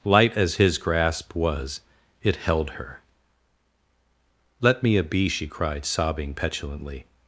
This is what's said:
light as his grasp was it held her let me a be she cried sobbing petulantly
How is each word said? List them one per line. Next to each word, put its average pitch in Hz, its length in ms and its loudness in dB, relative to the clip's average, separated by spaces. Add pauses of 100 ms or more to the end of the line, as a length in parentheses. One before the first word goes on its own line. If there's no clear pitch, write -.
light 107 320 4
as 92 200 0
his 92 240 4
grasp 82 560 0
was 73 460 -4 (420)
it 101 140 0
held 80 340 -2
her - 300 -14 (1600)
let 123 220 4
me 110 160 4
a 92 60 2
be 90 260 0
she - 180 -6
cried 73 380 -4
sobbing 78 480 -2
petulantly 71 760 -8 (240)